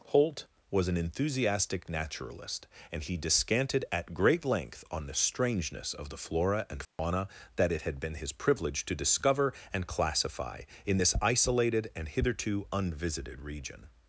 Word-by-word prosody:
Holt 145 +1 +3 0.2
was 95 -2 +2
an 90 - +1
enthusiastic 100 - 0
naturalist, 80 -2 -6 0.3
and 85 -2 -6
he 90 +4 -4
descanted 110 - +3
at 85 0 -3
great 160 - +4
length 130 - -2
on 75 - -6
the 70 - -10
strangeness 115 -11 +1
of - - -11
the - - -11
flora 95 +6 0
and 70 0 -8
fauna 90 +7 -3 0.3
that 90 -2 +4
it 80 - -2
had 70 -4 -5
been 80 +2 -5
his 80 -2 -5
privilege - - 0
to - - -2
discover 135 -1 +4 0.2
and 95 -2 -1
classify - - -1 0.2
in 100 -1 +2
this 90 -1 +5
isolated 120 -1 +4
and 80 -2 -7
hitherto 100 +2 -1
unvisited 85 -6 -3
region. 75 -2 -11
90 Hz, 155 wpm, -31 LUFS, 80-115 Hz, 0.3 s, this